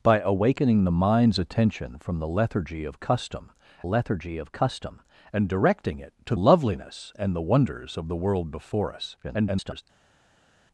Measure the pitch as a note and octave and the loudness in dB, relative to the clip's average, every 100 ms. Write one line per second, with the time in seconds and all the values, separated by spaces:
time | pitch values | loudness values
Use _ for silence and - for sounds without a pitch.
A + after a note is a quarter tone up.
0 | A#2 G#2+ F#2 G2 A2+ C#3 C3+ G#2+ F#2 E2+ | 6 4 2 2 2 2 2 4 4 4
1 | F#2+ A2+ A#2+ F#2 F2 - A2 - B1+ B1+ | 4 6 4 4 -2 2 2 0 -12 -10
2 | - E2+ D#2 F2 A2+ A2 D#2 D#2+ D2+ - | -6 -6 -2 -2 -2 -2 -6 -8 -10 -8
3 | - B2+ - - F2+ _ _ _ F2 A2+ | -2 -2 -2 -12 -14 _ _ _ -4 -2
4 | - F#2+ E2+ E2 D#2 - C3 - - - | -2 -4 -4 -10 -10 -2 -2 -2 -14 -16
5 | _ _ - G#2 G2 F#2+ D3 G#3 G#2+ C#2+ | _ _ -6 -2 0 2 2 2 -4 -8
6 | C#2+ _ - A#2 G#2 F3+ B2 F#2+ - - | -14 _ -4 2 6 4 4 -4 -8 -18
7 | - - G2 E2+ E2 B2+ A#2 B1 C2 - | -18 -6 -2 -2 2 4 4 -2 -10 -10
8 | E2 F2 F#2+ F#2+ E2 D2+ - G#2+ G2 - | -6 -2 0 0 -2 -10 -6 -4 -4 -6
9 | - - - G#2+ G#2 G2 - - _ _ | -14 -12 -8 -2 0 -2 -4 -12 _ _
10 | _ _ _ _ _ _ _ | _ _ _ _ _ _ _